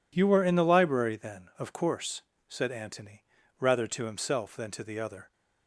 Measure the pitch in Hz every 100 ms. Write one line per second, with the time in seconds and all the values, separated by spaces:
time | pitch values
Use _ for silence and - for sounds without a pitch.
0 | _ 175 196 196 180 175 165 175 175 131
1 | 117 107 110 98 90 - 127 - 170 135
2 | - - _ _ _ - 123 120 107 -
3 | 104 104 _ _ _ _ 131 123 113 -
4 | 113 104 - 135 101 - 110 - 107 107
5 | 110 95 - _ _ _